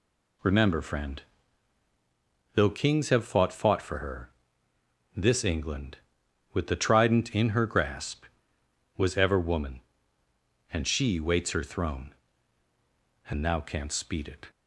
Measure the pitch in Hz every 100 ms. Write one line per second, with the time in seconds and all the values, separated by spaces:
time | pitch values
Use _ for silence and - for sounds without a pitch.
0 | _ _ _ _ 98 101 107 80 - 73
1 | 73 71 - _ _ _ _ _ _ _
2 | _ _ _ _ _ - 104 - 143 151
3 | 143 127 - 101 92 - 110 92 - 76
4 | 71 64 60 _ _ _ _ _ _ _
5 | _ - 101 123 104 80 78 71 69 -
6 | _ _ _ _ _ 95 85 92 - 110
7 | 113 117 110 104 117 110 110 95 71 71
8 | - - - _ _ _ _ _ _ -
9 | 92 98 95 95 82 82 69 64 _ _
10 | _ _ _ _ _ _ _ 78 67 -
11 | 131 85 78 87 - 85 73 - 82 69
12 | 65 _ _ _ _ _ _ _ _ _
13 | _ _ - 73 82 82 - 76 76 -
14 | - 82 73 - - _